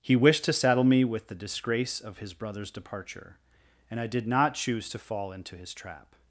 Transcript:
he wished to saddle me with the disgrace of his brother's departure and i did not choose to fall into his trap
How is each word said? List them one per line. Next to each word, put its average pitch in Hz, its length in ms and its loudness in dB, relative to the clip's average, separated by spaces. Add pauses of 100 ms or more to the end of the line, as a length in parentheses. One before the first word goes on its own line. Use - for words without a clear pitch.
he 131 140 4
wished 143 300 6
to 160 80 2
saddle 127 300 4
me 131 220 6
with 113 220 -4
the 104 80 -12
disgrace 117 640 -4
of 107 180 -14
his 98 160 -12
brother's 104 380 -10
departure - 680 -14 (520)
and 113 100 -6
i 117 80 -4
did 110 200 -4
not 135 280 2
choose 113 340 -4
to - 80 -10
fall 101 340 -8
into 92 240 -14
his 90 180 -16
trap - 420 -18 (140)